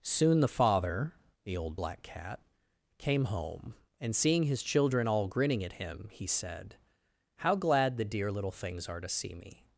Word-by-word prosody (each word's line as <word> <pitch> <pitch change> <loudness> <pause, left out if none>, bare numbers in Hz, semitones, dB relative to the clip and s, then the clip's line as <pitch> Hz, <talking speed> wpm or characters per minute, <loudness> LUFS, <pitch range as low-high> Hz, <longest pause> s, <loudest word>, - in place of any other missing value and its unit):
Soon 160 0 +4
the 140 - +5
father, 95 - +2 0.3
the 95 -3 -5
old 80 -2 -6
Black 80 -3 -7
Cat, - - -11 0.6
came 140 -1 +1
home, - - -6 0.2
and, 115 -1 -4
seeing 160 +7 +5
his 135 -5 -1
children 130 -5 +3
all 105 -2 +2
grinning 130 +1 +1
at 90 - -7
him, 95 +3 -9
he 95 - -11
said, - - -3 0.6
"How 185 +4 +3
glad 135 -8 +3
the 110 - -1
dear 105 -1 -3
little 100 -2 -4
things 90 -1 -7
are 85 0 -8
to 90 - -9
see 85 0 -3
me." 85 - -18
105 Hz, 180 wpm, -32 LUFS, 90-140 Hz, 0.6 s, the